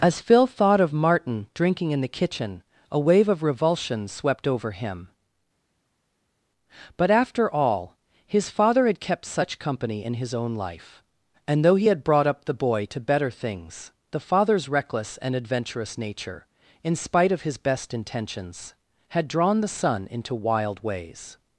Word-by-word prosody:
As 170 0 +4
Phil 240 +3 +7
thought 205 -5 +4
of 175 -4 +3
Martin 150 -9 +1
drinking 175 -1 0
in 140 -2 0
the 130 -1 -5
kitchen, 110 - -4 0.3
a 150 - +1
wave 180 +8 +6
of 185 -6 +1
revulsion 150 -7 0
swept 130 +5 -2
over 120 -4 -1
him; 95 -3 -9 1.9
but 180 +3 +2
after 230 -1 +3
all, 100 -11 0 0.3
his 205 -1 0
father 235 +4 +4
had 205 -6 0
kept 175 -2 -3
such 185 - -3
company 120 -7 -5
in 120 - -4
his 125 +1 -6
own 120 -1 -3
life, 90 -5 -10 0.4
and 150 +2 +1
though 175 +2 +8
he 210 +3 +4
had 195 -10 +3
brought 145 -2 +4
up 145 0 -1
the 150 - -2
boy 115 -8 -1
to 120 +7 -8
better 145 +1 0
things, 95 -8 -10 0.2
the 155 - -4
father's 195 -2 +2
reckless 140 -7 -3
and 130 0 -4
adventurous 120 -3 -5
nature, 105 -2 -9 0.4
in 165 0 -1
spite 180 +4 +3
of 180 - -1
his 150 -3 -4
best 130 -2 -3
intentions, 105 -5 -8 0.3
had 165 -5 -2
drawn 185 +7 +2
the 210 - -2
son 100 - -1
into 120 +1 -7
wild 110 -2 -2
ways. 90 -6 -9
140 Hz, 165 wpm, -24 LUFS, 110-175 Hz, 1.9 s, though